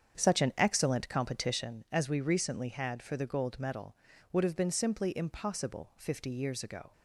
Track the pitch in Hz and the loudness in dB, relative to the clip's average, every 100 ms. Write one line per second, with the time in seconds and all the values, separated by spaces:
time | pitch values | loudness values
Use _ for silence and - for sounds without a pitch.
0 | _ - - 175 135 - - - 143 123 | _ 2 4 6 4 4 2 4 2 2
1 | - 135 123 120 - - 113 113 - 160 | 0 -2 -2 -2 -2 -2 -4 -10 -2 -2
2 | 139 147 139 180 - 113 123 143 131 120 | 0 0 2 2 2 -2 -4 -2 -4 -4
3 | - 139 135 143 123 - 131 117 101 - | -4 -4 0 0 -2 -2 -4 -4 -10 -16
4 | - - - 180 180 160 180 - 226 214 | -20 -20 -2 2 2 2 0 2 0 2
5 | 190 - 165 - 208 190 135 - - _ | 0 0 -4 -2 -4 -2 -6 -6 -12 _
6 | - 143 135 123 135 123 110 98 92 _ | -4 -4 -4 -2 -2 -4 -8 -10 -12 _